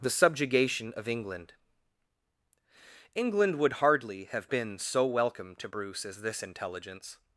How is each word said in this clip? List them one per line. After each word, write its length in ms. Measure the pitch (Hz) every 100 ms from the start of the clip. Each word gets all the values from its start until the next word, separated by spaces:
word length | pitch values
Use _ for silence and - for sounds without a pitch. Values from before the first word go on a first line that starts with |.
The 80 | 123
subjugation 840 | - 175 143 139 127 127 - 113
of 120 | 110 107
England 460 | 117 101 90 85 _ _ _ _ _ _ _ _ _ _ _ _ - - - -
England 460 | 208 247 202 202 151
would 140 | 147
hardly 500 | - 143 147 117 95
have 240 | 95 117 -
been 300 | 127 113 98
so 280 | - 131 131
welcome 500 | 120 120 - 92 90
to 120 | 107
Bruce 400 | 104 98 95 104
as 160 | 98
this 220 | 110 107
intelligence. 760 | 95 90 98 90 92 95 - - _